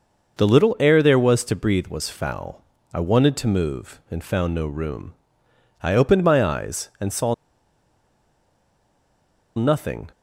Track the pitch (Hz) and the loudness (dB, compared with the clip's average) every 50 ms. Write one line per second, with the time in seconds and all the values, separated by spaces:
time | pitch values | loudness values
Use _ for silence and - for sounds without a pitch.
0 | _ _ _ _ _ _ _ - 104 104 113 151 196 226 - - 139 147 156 156 | _ _ _ _ _ _ _ 0 2 4 6 6 4 4 0 2 2 4 4 4
1 | 147 147 135 131 123 123 123 117 - - 104 87 - 110 98 90 85 - 80 78 | 4 4 4 4 4 2 2 2 0 -4 -6 -4 0 0 0 0 -2 -4 -10 -10
2 | - - - - - 69 58 50 50 50 - - _ _ _ _ _ _ - 87 | -10 -10 -10 -8 -8 -8 -8 -8 -12 -14 -16 -18 _ _ _ _ _ _ -6 -6
3 | 87 85 107 123 135 147 139 - - 117 98 95 85 76 67 62 - - - - | -2 2 2 4 4 2 2 0 -2 0 0 0 0 -2 -4 -8 -12 -16 -20 -20
4 | _ _ 85 85 - - - 95 87 85 85 82 78 76 71 78 80 76 65 53 | _ _ -10 -10 -6 -4 -4 -2 -2 -2 -2 -4 -4 -4 -4 -6 -6 -6 -8 -10
5 | 50 - - _ _ _ _ _ _ _ _ _ _ _ _ _ - 85 95 117 | -12 -16 -18 _ _ _ _ _ _ _ _ _ _ _ _ _ -4 0 2 2
6 | 135 - 196 190 175 170 151 139 110 80 71 60 50 53 69 - - - _ _ | 4 4 2 2 4 2 2 2 2 0 -2 -4 -8 -8 -10 -12 -12 -14 _ _
7 | 101 98 - - 127 117 117 _ _ _ _ _ _ _ _ _ _ _ _ _ | -8 -6 -4 -4 -2 -2 -4 _ _ _ _ _ _ _ _ _ _ _ _ _
8 | _ _ _ _ _ _ _ _ _ _ _ _ _ _ _ _ _ _ _ _ | _ _ _ _ _ _ _ _ _ _ _ _ _ _ _ _ _ _ _ _
9 | _ _ _ _ _ _ _ _ _ _ _ 113 117 139 151 143 - - 64 55 | _ _ _ _ _ _ _ _ _ _ _ -2 0 0 0 0 -2 -8 -10 -10
10 | 55 - _ _ | -12 -16 _ _